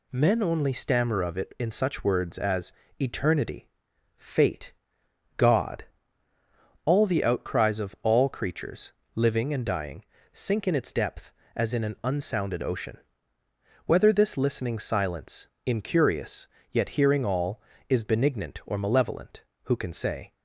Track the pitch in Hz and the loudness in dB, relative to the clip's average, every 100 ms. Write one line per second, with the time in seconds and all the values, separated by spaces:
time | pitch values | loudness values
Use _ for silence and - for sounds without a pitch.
0 | _ 127 151 233 185 165 139 131 - 123 | _ 0 2 2 0 0 0 -2 0 0
1 | 120 104 87 87 92 - 113 - 135 - | 2 0 0 -2 -6 -6 -6 -2 -4 0
2 | 104 92 87 - 101 92 - _ _ _ | 0 2 0 -2 -2 -2 -4 _ _ _
3 | 131 - 147 160 110 - _ _ _ _ | -6 0 0 2 0 -6 _ _ _ _
4 | _ _ - - 135 - - _ _ _ | _ _ -4 2 2 2 -18 _ _ _
5 | _ _ _ - 120 110 - - - _ | _ _ _ 2 4 4 0 -10 -14 _
6 | _ _ _ _ _ _ _ _ - 185 | _ _ _ _ _ _ _ _ 2 4
7 | 208 170 113 123 - 127 107 107 98 - | 4 2 2 0 -2 2 2 0 -6 -4
8 | 110 113 135 - 95 - - - - _ | 2 4 2 0 -6 -4 -10 -12 -16 _
9 | _ - 117 110 131 139 113 87 73 78 | _ 0 2 2 -2 -2 -2 -2 -4 -10
10 | _ _ _ - - 208 190 151 - - | _ _ _ -8 -2 0 0 -2 -2 -2
11 | 101 - - _ _ - 117 120 107 - | -2 -4 -18 _ _ -4 -2 0 -2 -4
12 | 127 143 - 110 98 87 76 90 - - | -4 -2 -2 -2 -2 -2 -2 -4 -6 -14
13 | _ _ _ _ _ _ _ _ - 170 | _ _ _ _ _ _ _ _ 0 4
14 | 214 208 208 - 135 - 123 110 - 107 | 4 4 2 2 -2 -2 -4 -4 -2 0
15 | 98 85 - - - _ - 117 - 165 | 0 -4 -10 -12 -14 _ -4 -4 0 2
16 | 139 78 62 - - _ _ 117 101 - | 2 0 -6 -12 -14 _ _ -2 -2 2
17 | 139 143 117 92 87 110 _ _ _ 123 | 4 4 0 0 -2 -6 _ _ _ -2
18 | 107 110 139 123 78 - - 101 101 127 | 2 2 2 0 -8 -10 -6 -4 2 2
19 | 120 - - - _ _ - 123 90 - | 0 -4 -12 -20 _ _ -4 -2 -2 -4
20 | 107 71 - _ | -4 -4 -10 _